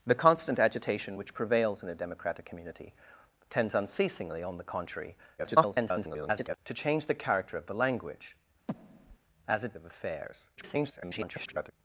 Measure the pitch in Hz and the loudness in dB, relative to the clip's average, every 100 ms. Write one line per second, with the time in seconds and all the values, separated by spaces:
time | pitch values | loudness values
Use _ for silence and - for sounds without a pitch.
0 | - 123 165 165 - 120 110 117 - 104 | 4 8 8 6 2 4 4 4 -2 -2
1 | - 98 98 - 110 117 110 98 92 85 | -2 -8 -8 -6 4 4 4 0 -8 -6
2 | 87 82 85 - - 87 85 - - _ | -6 -4 -4 -4 -10 -12 -12 -14 -16 _
3 | - - - _ _ 135 110 107 101 - | -20 -20 -20 _ _ 0 2 2 0 0
4 | 196 - 87 82 90 90 - 92 85 - | 0 0 -6 -4 -6 -6 -6 -6 -4 -8
5 | - - - - - - 104 - 113 90 | -10 -14 -20 -10 4 6 6 2 2 0
6 | 87 76 - 107 123 - - 123 151 151 | 0 -4 -2 -2 -2 -6 -6 -2 2 2
7 | 147 143 - 98 92 82 78 101 127 120 | 2 -2 2 2 0 -8 -6 0 2 0
8 | 76 - - - _ _ - - - - | -4 -12 -16 -20 _ _ -8 -8 -10 -20
9 | - - _ _ - 107 117 - 82 - | -20 -20 _ _ -2 0 0 -8 -18 -8
10 | 95 78 - - - - - 143 151 - | -6 -6 -8 -12 -16 -14 -4 -2 -2 -4
11 | 87 90 90 - - - - _ | -8 -6 -6 -6 -6 -6 -6 _